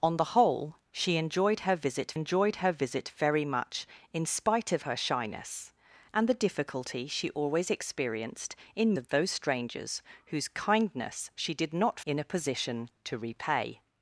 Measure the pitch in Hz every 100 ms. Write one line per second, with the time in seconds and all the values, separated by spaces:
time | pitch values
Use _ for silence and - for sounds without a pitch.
0 | 165 165 160 240 220 127 151 - _ -
1 | - 165 160 180 196 214 185 180 143 135
2 | - 156 156 180 208 - 185 156 135 135
3 | - - 151 151 147 127 - - - -
4 | - 165 165 - - 226 - 170 143 123
5 | - 131 113 - - - - _ _ -
6 | - 214 226 240 196 - 143 131 123 127
7 | 135 - 185 - 147 160 180 208 - -
8 | 127 110 113 - - - - - 226 185
9 | 123 143 185 - - 127 120 - - -
10 | - - - 156 - - - 220 214 131
11 | - - - - - 156 156 165 220 -
12 | - 147 147 180 147 123 - 117 117 _
13 | - 123 117 113 - 139 113 - _ _